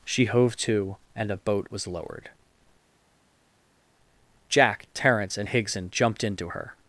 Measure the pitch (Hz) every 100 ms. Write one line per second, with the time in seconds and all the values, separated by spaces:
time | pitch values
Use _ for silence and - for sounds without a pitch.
0 | - - 117 120 123 - - 107 95 95
1 | _ - 104 95 - 101 - 101 - 87
2 | - 50 - _ _ _ _ _ _ _
3 | _ _ _ _ _ _ _ _ _ _
4 | _ _ _ _ _ 143 120 101 - -
5 | 135 113 98 - 104 123 104 101 92 -
6 | 120 110 110 98 85 - - -